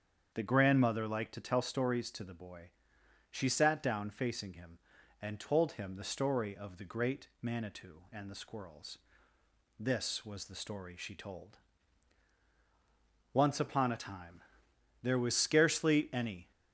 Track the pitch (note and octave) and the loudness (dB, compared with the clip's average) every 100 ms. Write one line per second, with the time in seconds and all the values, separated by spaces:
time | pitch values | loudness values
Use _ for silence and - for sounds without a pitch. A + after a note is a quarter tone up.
0 | _ _ _ - G#2 C3 C3+ C3+ B2 A2 | _ _ _ -6 4 6 8 8 6 4
1 | A2 G#2+ A2+ - - B2+ - - B2+ A#2+ | -2 -2 -4 -8 0 0 2 -2 0 0
2 | A2 - F#2 E2+ F2+ F2 E2+ _ _ _ | -4 -10 -12 -12 -14 -14 -16 _ _ _
3 | _ _ _ - C3 - D3+ D3+ C3 G#2+ | _ _ _ -2 -2 4 4 4 -2 -2
4 | G2+ - B2 A2 G2+ E2+ E2+ E2+ _ - | -4 -4 -4 -4 -10 -12 -18 -20 _ -20
5 | _ _ G#2 G#2 - D3+ E3 - G2 F#2 | _ _ -8 -8 2 2 2 -2 -8 -6
6 | G#2 - C#3 C3 G#2 G2 G2+ F2+ F#2+ A2+ | -8 -2 0 0 -2 -6 -12 -12 -10 -2
7 | B2 C#3 - _ A#2+ A#2 G#2+ - F#2 D#2 | -2 -2 -12 _ -4 -4 -6 -10 -16 -20
8 | F2+ G#2+ G2 G2+ - A2 F2+ D2+ - - | -16 -12 -12 -12 -12 -12 -12 -14 -16 -16
9 | _ _ _ _ _ _ _ - A2 A#2+ | _ _ _ _ _ _ _ -6 -2 -2
10 | - - G#2+ G2+ - F#2+ - G2+ F2+ F2+ | -2 -6 -8 -12 -12 -12 -8 -8 -10 -12
11 | - F#2 G#2 F2 F2+ - _ _ _ _ | -12 -10 -10 -12 -14 -20 _ _ _ _
12 | _ _ _ _ _ _ _ _ _ _ | _ _ _ _ _ _ _ _ _ _
13 | _ _ _ B2+ C#3+ - C#3+ C#3+ B2+ A#2 | _ _ _ 4 4 2 -2 2 0 -2
14 | - F#2+ F2 F2+ - _ _ _ _ _ | -8 -12 -14 -20 -20 _ _ _ _ _
15 | A#2+ B2+ A#2+ - - D#3 D#3+ - D#3+ D3+ | 0 2 2 0 4 6 6 4 4 4
16 | D3+ B2 A#2 F2+ - _ _ | 2 -4 -4 -6 -14 _ _